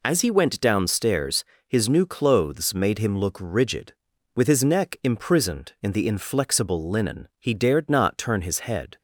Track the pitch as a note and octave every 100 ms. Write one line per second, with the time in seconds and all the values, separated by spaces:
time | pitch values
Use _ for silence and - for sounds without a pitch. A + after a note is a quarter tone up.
0 | A#2+ E3+ A#3+ G3 E3 - A#2+ G2+ F2+ -
1 | A#2 F2 C#2 - - _ _ B2+ A2 D#3
2 | F#3 - C#3+ A#2+ D2+ D2 F2 F#2+ G2 G2+
3 | G#2+ G2 G2 - F2+ G2+ B2+ - - _
4 | _ _ _ - A2+ C#3 C3+ F3+ F#3 -
5 | C3 A#2 - F3 G2 C#2+ D#2 _ G#2 G2+
6 | G2 G2+ - C3+ C3+ - G2 F2 D#2+ G#2+
7 | F#2+ - - _ B2 G#2+ A#2+ D3 D3+ C#3+
8 | G2+ - - G#2+ F2 - - G#2 B1+ -